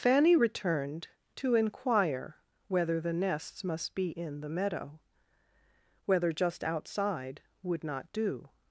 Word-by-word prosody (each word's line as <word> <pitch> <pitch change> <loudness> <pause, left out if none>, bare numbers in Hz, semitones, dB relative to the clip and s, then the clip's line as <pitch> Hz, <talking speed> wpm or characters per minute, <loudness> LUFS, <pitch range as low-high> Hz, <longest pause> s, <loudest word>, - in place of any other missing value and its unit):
Fanny 285 +8 +8
returned 170 - +2 0.3
to 250 -3 +2
inquire 210 - +1 0.3
whether 170 -3 +1
the 170 +1 -2
nests 185 +1 -2
must 165 -2 -3
be 185 -3 -1
in 160 -3 -7
the 150 - -7
meadow; 170 -2 -3 1.1
whether 175 -3 +3
just 175 +2 -1
outside 160 -3 -3 0.2
would 175 -3 -2
not 145 +2 -6
do. 220 -1 -2
175 Hz, 125 wpm, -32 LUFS, 160-205 Hz, 1.1 s, Fanny